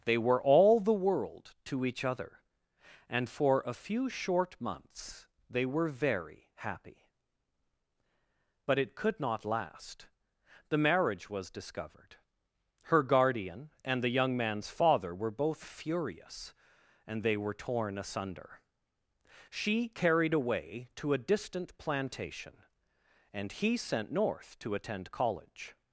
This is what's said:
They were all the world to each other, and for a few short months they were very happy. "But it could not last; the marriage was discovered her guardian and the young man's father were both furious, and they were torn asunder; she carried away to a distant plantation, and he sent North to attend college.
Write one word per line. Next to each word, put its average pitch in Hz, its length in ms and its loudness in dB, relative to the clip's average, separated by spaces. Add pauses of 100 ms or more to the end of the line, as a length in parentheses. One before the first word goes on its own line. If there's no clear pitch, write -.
They 117 120 4
were 123 240 4
all 190 380 8
the 208 140 2
world 156 600 -2 (100)
to 127 200 -2
each 123 180 -2
other, 127 380 -4 (640)
and 123 220 -2
for 135 360 2
a 123 80 -4
few 240 360 -4
short 180 500 -2
months - 680 -10 (200)
they 123 160 -2
were 151 260 0
very 117 680 -4
happy. - 540 -10 (1600)
"But 135 140 2
it - 160 -2
could - 240 -2
not 117 260 -2
last; - 640 -6 (600)
the 151 100 2
marriage 151 500 2
was 98 220 -6
discovered - 640 -12 (680)
her 156 180 6
guardian 127 680 2 (160)
and 131 180 0
the 123 60 2
young 131 260 2
man's 110 360 -2
father 127 420 4
were 107 180 -4
both 147 320 -4
furious, - 920 -8 (500)
and 110 160 -6
they 107 160 2
were 104 160 -4
torn 107 460 -4
asunder; 98 640 -8 (880)
she 226 400 -2
carried 165 440 4
away 120 600 -2
to 147 180 -2
a 131 120 -2
distant 185 520 -2
plantation, - 880 -6 (680)
and 101 180 -6
he 226 240 0
sent 117 380 -4
North 170 460 -4
to 104 160 -4
attend 98 360 -8
college. - 640 -6 (180)